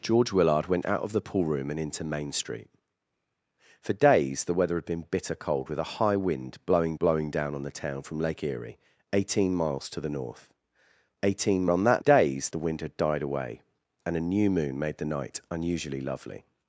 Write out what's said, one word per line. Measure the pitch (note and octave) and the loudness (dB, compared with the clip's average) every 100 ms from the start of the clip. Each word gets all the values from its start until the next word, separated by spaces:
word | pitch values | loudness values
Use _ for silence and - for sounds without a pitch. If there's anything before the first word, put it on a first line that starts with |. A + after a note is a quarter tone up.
George | - A#2 A#2+ | 4 2 4
Willard | F#2+ E2 D2+ | 4 4 4
went | F2 F2+ E2+ | 2 -2 0
out | G2+ | -2
of | G#2+ | -2
the | G#2+ | -4
pool | - G2+ | -2 0
room | D#2+ C#2+ C#2 | 0 -2 -2
and | D#2 | -4
into | D#2 - | -6 -6
Main | D#2 D2 D2 | -6 -4 -4
Street. | - - A1+ - _ _ _ _ _ _ _ _ _ _ _ | -6 -6 -10 -12 _ _ _ _ _ _ _ _ _ _ _
For | - | -6
days | G2 C#3+ A2+ C2+ C2+ | 4 6 6 4 -4
the | - | -2
weather | F2 E2+ | 0 2
had | E2+ | 0
been | - E2+ E2 | -2 -6 -2
bitter | F#2 - | -4 -4
cold | - - D2 C2+ | -6 -2 -2 -2
with | D2+ | -6
a | D#2 - | -6 0
high | G#2+ G2+ | 0 2
wind | F#2+ C#2 B1+ - | 0 -2 -6 -12
blowing | - F2+ E2 D#2+ | 2 2 2 2
blowing | E2+ D#2+ D2+ | 2 2 0
down | D#2 D2 | -2 -2
on | C#2+ | -4
the | C#2 | -8
town | - D2+ C#2 | -6 -6 -6
from | - D#2 | -8 -4
Lake | D#2+ D#2+ | -4 -2
Erie, | D2+ B1 A1+ - _ _ _ | -6 -6 -10 -16 _ _ _
eighteen | G2+ G2+ A2+ F#2+ | -2 0 2 2
miles | F2+ D#2+ C#2 - | 2 0 -2 -6
to | - | -6
the | D2 | -4
north, | C#2+ B1 - - _ _ _ _ _ _ _ | -4 -6 -12 -20 _ _ _ _ _ _ _
eighteen | G2+ G2 G#2+ F#2+ F2+ | -2 0 2 2 4
on | F2 | 4
that | G#2+ A#2+ | 4 4
days | - C#3+ D#2 C2+ - | 6 6 6 0 -6
the | E2 | -4
wind | E2 D#2 | -4 -4
had | D#2+ - | -6 -2
died | D#2+ D2 | 0 0
away | C#2+ C#2 B1 A1 _ _ _ _ | -2 -4 -6 -10 _ _ _ _
and | E2+ E2 | -4 -2
a | E2+ | 0
new | G2+ G#2 | 2 4
moon | F2+ D2 C2+ | 2 0 -2
made | D2+ D2+ | -4 -4
the | |
night | D2+ D2 B1+ - _ | -4 -4 -6 -12 _
unusually | E2+ E2+ E2+ D#2 C2+ | -4 -2 -2 -4 -6
lovely. | C2+ C2 A#1+ G1+ _ _ | -6 -8 -10 -16 _ _